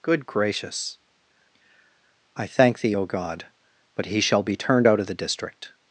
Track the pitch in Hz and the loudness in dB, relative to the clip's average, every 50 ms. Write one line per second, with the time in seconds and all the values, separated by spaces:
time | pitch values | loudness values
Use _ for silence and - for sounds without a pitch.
0 | - 160 165 165 135 - - 104 104 104 98 - - - - - - - - _ | 0 0 -2 -2 -2 -6 -2 -2 -2 0 -2 -6 -10 -10 -10 -10 -10 -12 -14 _
1 | _ _ _ _ _ _ _ _ _ _ _ _ _ _ _ _ _ _ _ _ | _ _ _ _ _ _ _ _ _ _ _ _ _ _ _ _ _ _ _ _
2 | _ _ _ _ _ _ _ - 110 92 - - 131 123 113 - - 113 101 98 | _ _ _ _ _ _ _ -10 -10 -4 2 4 4 4 4 0 -2 -2 -2 -2
3 | 98 90 - 92 87 82 82 85 - - _ _ _ _ _ _ _ _ _ - | -4 -4 -6 -6 -6 -6 -8 -10 -14 -18 _ _ _ _ _ _ _ _ _ -2
4 | - 87 101 107 104 - 117 101 98 107 101 - - - 131 123 120 113 107 104 | -2 0 0 0 2 4 2 2 2 0 -4 -2 0 2 4 6 8 6 6 6
5 | 98 82 92 - 82 78 - - 90 - _ _ - - _ _ _ _ | 0 -4 -6 -6 -6 -6 -6 -8 -10 -14 _ _ -20 -20 _ _ _ _